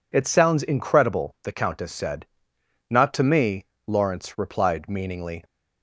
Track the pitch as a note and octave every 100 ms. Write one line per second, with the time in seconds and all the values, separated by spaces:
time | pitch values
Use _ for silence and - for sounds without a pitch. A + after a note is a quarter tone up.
0 | _ C#3+ C3 - E3 D#3 - C3+ - D3+
1 | A#2+ F2+ D2 _ - - G#2 E2 F2 -
2 | D#2+ D2 - _ _ _ _ _ _ A#2+
3 | C#3 - C3+ D#3+ A2+ F#2+ _ _ - G#2
4 | G2+ F2 - - F#2+ - F#2+ E2 D#2 G2+
5 | F#2+ F2+ E2+ E2 - _ _ _